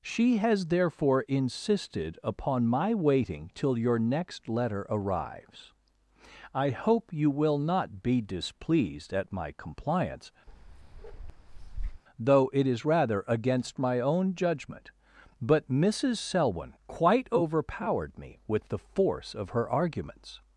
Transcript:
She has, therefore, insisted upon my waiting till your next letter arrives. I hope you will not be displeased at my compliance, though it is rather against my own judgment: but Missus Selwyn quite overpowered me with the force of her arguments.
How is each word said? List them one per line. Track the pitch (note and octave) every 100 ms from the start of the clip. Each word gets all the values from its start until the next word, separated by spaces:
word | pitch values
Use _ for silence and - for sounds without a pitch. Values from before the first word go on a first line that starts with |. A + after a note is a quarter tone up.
She | - - A#3+ A3+
has, | A3+ G3+ E3
therefore, | F3 F3+ - C#3+ C3
insisted | - C#3 B2+ - - G3+ - G#2 D#2+ -
upon | - - - B2+
my | A#2 B2+ G3
waiting | A3+ D3+ C3+ A#2 D2 D#2+
till | - C#3+ A#2+
your | A#2+ A#2
next | A2+ C#3+ F3+ - -
letter | A2+ A#2+ G2+ -
arrives. | G#2+ G2 F2+ C#2 - - - - _ _ _ _ _ - - -
I | C3+ C#3
hope | A#2+ - A3+ -
you | D3+ D3+
will | C#3+ D3+ D3
not | D3+ F#3 G2+ F#2+
be | B2 B2
displeased | G#2 F2+ - - - E3 F#2+ D2 -
at | F#2+ F#2
my | F#2+ D#2
compliance, | - E2+ D2 C#3 F3 A2 B1+ - _ - - - - - - - - - - - - - - - - _ -
though | A#2 C#3 C3
it | C#3 C3+
is | A#2
rather | D3 E3 C3 G2+ G#2+
against | A2+ A#2 B2+ - -
my | B2+ B2
own | B2+ E3+ F#3+
judgment: | F3+ F3 D#3+ - - - _ _ - - _
but | A#2 D3+ -
Missus | B2+ F#3+ - C4+ A3+
Selwyn | - F3+ C#3 F2+ C2+ - -
quite | - E3 A#3+ -
overpowered | A3+ E3 D#3 D3 - A3 C3+ D2+ -
me | C#2+ - -
with | G#2+ -
the | G#2+
force | - - F#3+ E2 -
of | A2+ G2
her | A#2+ A2+
arguments. | C#3 F3 A#2 D2+ - - - _